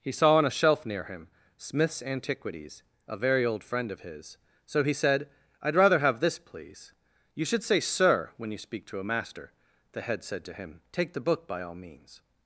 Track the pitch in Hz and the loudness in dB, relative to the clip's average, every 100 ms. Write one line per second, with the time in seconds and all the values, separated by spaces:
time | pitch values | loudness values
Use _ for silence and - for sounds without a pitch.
0 | 143 - 156 156 143 - 160 147 113 101 | -8 4 6 8 4 4 4 4 0 -8
1 | 87 90 80 _ _ _ - 143 160 - | -8 -12 -14 _ _ _ -6 0 0 -2
2 | 127 135 131 139 104 82 76 - _ _ | -6 -6 -4 -6 -6 -10 -14 -18 _ _
3 | - 107 127 131 120 107 - 123 117 92 | -12 -4 0 2 2 -2 -4 -4 -4 -8
4 | 90 76 - - _ _ _ 151 143 139 | -10 -14 -16 -20 _ _ _ 0 0 2
5 | 147 139 147 _ _ _ 151 156 196 165 | 2 2 -2 _ _ _ 0 6 6 6
6 | 143 113 165 - _ 87 76 - - _ | 4 2 -2 -2 _ -14 -14 -18 -20 _
7 | _ _ _ - 156 233 - 190 - - | _ _ _ -8 -2 -2 2 0 0 4
8 | 185 107 76 - 110 104 - 110 - 101 | 4 4 0 -8 -8 -8 -8 -10 -8 -8
9 | 98 117 - - 71 _ _ _ _ 110 | -4 -4 -4 -14 -16 _ _ _ _ -10
10 | 110 107 - 95 90 85 87 80 _ - | -6 -6 -6 -10 -10 -12 -12 -14 _ -4
11 | 175 151 127 165 - 90 90 87 90 73 | -4 -2 -2 -2 -4 -8 -8 -10 -14 -18
12 | _ - _ _ | _ -20 _ _